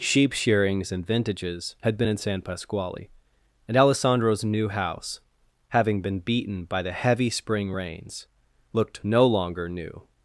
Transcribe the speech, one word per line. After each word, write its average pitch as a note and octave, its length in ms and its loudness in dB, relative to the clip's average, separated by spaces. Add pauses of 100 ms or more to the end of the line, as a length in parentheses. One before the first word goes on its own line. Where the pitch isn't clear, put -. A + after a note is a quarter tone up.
Sheep C#3 300 4
shearings G2 640 2
and F2+ 120 -6
vintages G2+ 760 -4
had A2 160 0
been A#2 100 2
in G#2+ 120 0
San G2 240 -4
Pasquale; - 680 -6 (600)
and A#2 80 -2
Alessandro's B2+ 680 4
new G#2+ 260 0
house, F#2+ 520 -6 (480)
having G#2+ 320 2
been G2 180 -2
beaten G2+ 460 -2
by F#2 180 -4
the F2+ 80 -4
heavy B2 400 0
spring G2+ 400 -4
rains, F2+ 560 -8 (480)
looked - 320 -2
no A#2 200 6
longer F2 440 -2
new. E2 360 -10 (180)